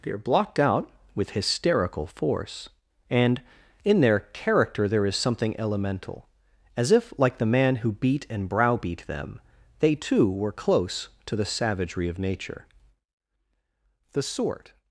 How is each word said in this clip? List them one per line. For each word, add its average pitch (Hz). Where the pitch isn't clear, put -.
They 107
are 101
blocked 151
out 139
with 101
hysterical 98
force, -
and 123
in 202
their 110
character -
there 104
is 98
something 113
elemental, 101
as 123
if, 226
like 131
the 120
man 131
who 113
beat 131
and 98
browbeat 101
them, 73
they 156
too 147
were 98
close -
to -
the 104
savagery 92
of 87
nature. -
The 143
sort -